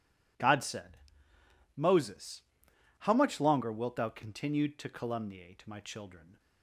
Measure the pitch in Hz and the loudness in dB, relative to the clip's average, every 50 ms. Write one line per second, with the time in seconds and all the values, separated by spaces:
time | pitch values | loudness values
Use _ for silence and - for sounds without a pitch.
0 | _ _ _ _ _ _ _ _ 123 127 147 135 - - - 101 90 90 - - | _ _ _ _ _ _ _ _ 4 4 4 4 2 -8 -8 -10 -12 -14 -20 -20
1 | - - _ _ _ _ _ _ _ _ _ _ _ _ _ - 147 175 190 175 | -20 -20 _ _ _ _ _ _ _ _ _ _ _ _ _ 0 4 6 6 6
2 | 131 101 92 - - - - - _ _ _ _ _ _ _ _ _ _ _ _ | 4 0 -10 -16 -16 -16 -16 -18 _ _ _ _ _ _ _ _ _ _ _ _
3 | - 196 220 254 294 - - - 143 151 151 131 117 117 110 107 120 123 - - | 0 2 4 4 4 2 2 2 4 4 4 4 0 -4 -4 -4 -6 -4 -2 -2
4 | 117 110 - - - 110 101 - - 147 147 147 147 147 147 - - 135 - - | -4 -4 -4 -10 -16 -14 -10 -8 -6 -2 0 0 0 -2 -4 -8 -12 -12 -8 -8
5 | 123 117 117 117 110 101 95 92 87 87 95 - - 110 104 104 101 - - 113 | -6 -4 -4 -4 -6 -8 -10 -12 -18 -20 -20 -20 -16 -14 -14 -12 -12 -12 -12 -12
6 | 104 95 90 85 80 85 104 _ _ _ _ _ | -14 -14 -18 -20 -20 -20 -20 _ _ _ _ _